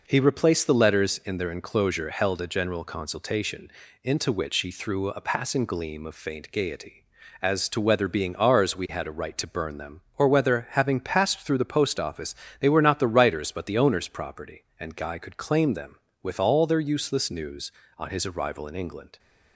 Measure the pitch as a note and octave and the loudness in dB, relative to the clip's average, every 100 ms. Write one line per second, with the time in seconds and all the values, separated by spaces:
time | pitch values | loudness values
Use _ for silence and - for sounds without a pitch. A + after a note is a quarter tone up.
0 | - C#3 C3+ C3+ D#3+ E3 - B2 A2 G2+ | 4 4 4 4 4 4 4 6 6 6
1 | G2 - - F#2+ F2+ F2 - A2 G2 E2+ | 0 -2 -4 -4 -4 -4 -2 2 2 0
2 | D#2 - G#2 F2+ F2 G2 F2+ F2 D#2+ E2 | -6 0 0 0 -4 -4 -2 -4 -8 -8
3 | D#2 - - G#2+ G#2 - - - - _ | -8 -8 -4 -4 -4 -8 -16 -20 -20 _
4 | B2 D3+ - F#2+ C#2+ - F2+ - - G2 | -4 0 0 -2 -2 -4 -4 -8 -4 -2
5 | G2 - - - A#2+ C#3 A2+ F2 D#2+ D2+ | -2 -4 -4 -4 -2 -2 -2 -2 -4 -8
6 | D#2 - F2+ D#2 D2+ G#2+ F#2 C#2+ - - | -10 -10 -10 -10 -8 -4 -4 -6 -14 -20
7 | _ _ - - F#2+ G2 - A#2+ G#2+ G#2 | _ _ -20 -4 -2 0 -2 0 2 2
8 | G2 G2+ F#2 F2+ A2+ B2 F#2 F2+ F#2 F2+ | 2 0 -2 2 4 6 4 0 -6 -6
9 | D#2 D#2 D#2+ - D#2 F2+ D#2 D2 D2 D2+ | -6 -6 -6 -6 -6 -6 -6 -8 -14 -18
10 | _ - C#3+ C#3 C3 A#2+ A#2 - C3+ C3 | _ 2 4 6 4 0 0 0 0 -2
11 | - F#3+ G3 - - C3+ B2 D#3 C#3+ - | 2 2 2 -2 -2 0 2 2 2 0
12 | D#2 - - - - - C#3 D#3 D3+ C#3+ | -4 -6 -10 -12 -20 0 4 6 4 4
13 | B2 A#2 A#2+ D#2+ D2+ - - G#2 C#3+ F#2 | 4 6 6 4 -6 -8 -2 2 2 2
14 | - - C#2+ - D2 D#2 _ _ E2 D#2+ | -4 -8 -10 -10 -16 -18 _ _ -12 -8
15 | D#2+ E2+ - - - D#3 D#3 F2 C#2 - | -8 -8 -12 -14 -2 2 2 0 -8 -18
16 | _ _ F#2+ F2+ G2 D3 D#3+ D#3+ D3 D3 | _ _ -8 0 2 4 4 2 0 -2
17 | - C3+ - E2+ D2+ C#2+ - _ _ - | 0 -2 -2 -4 -8 -8 -12 _ _ -12
18 | D#2 F#2+ F#2+ E2+ D2 D2 D2+ E2+ F2 C#2+ | -6 -4 -4 -2 -4 -4 -8 -6 -6 -8
19 | C2+ - _ _ _ | -16 -20 _ _ _